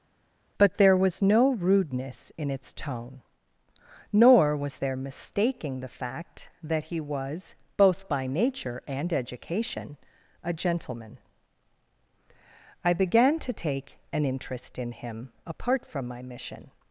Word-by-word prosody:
But 200 Hz, -1 st, +5 dB
there 195 Hz, -2 st, +8 dB
was 190 Hz, 0 st, +1 dB
no 225 Hz, +7 st, +6 dB
rudeness 175 Hz, -, 0 dB
in 150 Hz, -3 st, -3 dB
its 135 Hz, -1 st, -5 dB
tone, 130 Hz, -2 st, -7 dB, 0.9 s
nor 210 Hz, -9 st, +8 dB
was 145 Hz, -1 st, -4 dB
there 135 Hz, -1 st, -2 dB
mistaking 135 Hz, -, -2 dB
the 130 Hz, -, -8 dB
fact 125 Hz, +8 st, -8 dB
that 155 Hz, -1 st, -1 dB
he 165 Hz, 0 st, -4 dB
was, 145 Hz, +3 st, -6 dB, 0.2 s
both 195 Hz, -1 st, +5 dB
by 135 Hz, -3 st, -1 dB
nature 185 Hz, -, -1 dB
and 145 Hz, +5 st, -3 dB
education, 145 Hz, -, -4 dB, 0.5 s
a 175 Hz, 0 st, -2 dB
gentleman. 130 Hz, -, -3 dB, 1.6 s
I 175 Hz, -, +4 dB
began 230 Hz, -, +4 dB
to 250 Hz, -, -2 dB
take 140 Hz, -, -5 dB
an 150 Hz, -, +1 dB
interest 130 Hz, -1 st, -5 dB
in 120 Hz, -1 st, -4 dB
him 120 Hz, +1 st, -9 dB
apart 245 Hz, +10 st, -2 dB
from 135 Hz, -5 st, -6 dB
my 125 Hz, 0 st, -9 dB
mission. 125 Hz, -1 st, -10 dB
150 Hz, 130 wpm, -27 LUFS, 130-190 Hz, 1.6 s, there